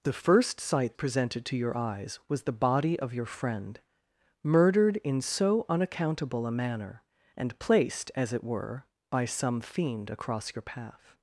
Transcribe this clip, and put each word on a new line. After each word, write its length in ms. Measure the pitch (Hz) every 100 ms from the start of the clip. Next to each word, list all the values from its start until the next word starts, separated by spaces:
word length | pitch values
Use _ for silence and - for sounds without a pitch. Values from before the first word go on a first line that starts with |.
The 100 | -
first 460 | - - 202 247 -
sight 360 | - 147 123
presented 540 | - 139 127 120 120 117
to 100 | 127
your 200 | 120 117
eyes 440 | 117 101 104 - _
was 160 | 143
the 80 | -
body 460 | 110 127 131 156 170
of 120 | 131
your 140 | 120 117
friend, 540 | - 127 110 101 - _ _ _ _ _ _
murdered 540 | 151 165 180 196 214 208
in 220 | 147 135
so 460 | - - 196 220 -
unaccountable 800 | 170 139 - 160 156 139 120 117
a 60 |
manner 500 | 120 123 117 101 117 _ _ _ -
and 220 | 127 -
placed, 540 | - 226 127 - -
as 180 | - 120
it 120 | 120
were, 420 | 117 113 107 123 _ _ _
by 160 | 127 120
some 340 | - 131 120
fiend 500 | - - 160 113 104
across 420 | 107 - 110 -
your 80 | 117
path." 500 | - - 113 - - _